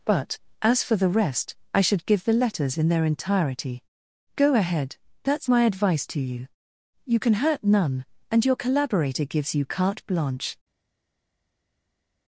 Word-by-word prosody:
But, - - 0 0.2
as 240 +3 +4
for 230 - +1
the 190 -2 +2
rest, 180 - 0 0.2
I 195 - +5
should 190 -2 +1
give 205 -4 +2
the 225 - +3
letters 210 - 0
in 160 +1 +2
their 165 -1 +2
entirety. 150 -7 -2 0.5
Go 285 -1 +4
ahead, 170 - 0 0.3
that's 280 -1 -1
my 240 -1 +5
advice 190 - +1
to 150 - -4
you. 125 -1 -6 0.6
You 235 -2 +2
can 230 -2 +3
hurt 285 +4 0
none, 165 -11 +2 0.3
and 230 +2 +4
your 260 -1 +4
collaborator 205 - 0
gives 150 +1 -2
you 145 -2 0
carte 190 +7 -2
blanche." 145 -9 -3
190 Hz, 150 wpm, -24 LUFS, 150-230 Hz, 0.6 s, I